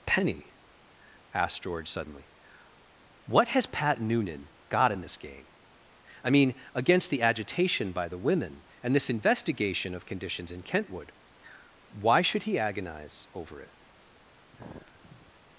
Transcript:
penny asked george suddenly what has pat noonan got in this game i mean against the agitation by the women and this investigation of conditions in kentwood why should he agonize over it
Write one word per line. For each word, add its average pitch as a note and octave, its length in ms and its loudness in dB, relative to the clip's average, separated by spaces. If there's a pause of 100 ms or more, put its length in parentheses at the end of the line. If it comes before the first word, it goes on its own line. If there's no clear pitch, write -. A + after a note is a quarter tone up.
penny B2+ 480 0 (800)
asked F2 300 -2
george E2 260 -6
suddenly D2+ 460 -8 (920)
what C#3+ 240 4
has B3 180 2
pat D3 340 0
noonan G2+ 500 0 (180)
got A2+ 240 4
in F#2+ 100 -4
this E2+ 180 -6
game C#2+ 340 -16 (720)
i B2+ 80 0
mean C3+ 280 6 (140)
against E3+ 380 4
the B2+ 100 0
agitation A#2 720 0
by F2 160 -2
the F2 100 -8
women F#2+ 460 -2 (180)
and B2 140 0
this C#3 140 4
investigation A2 840 0
of F2+ 140 -10
conditions F2+ 440 -8
in F2 120 -10
kentwood F2+ 500 -4 (760)
why A2+ 340 4
should - 200 0
he G#3+ 140 -2
agonize F#2 760 -4
over D#2 280 -10
it - 140 -20 (1800)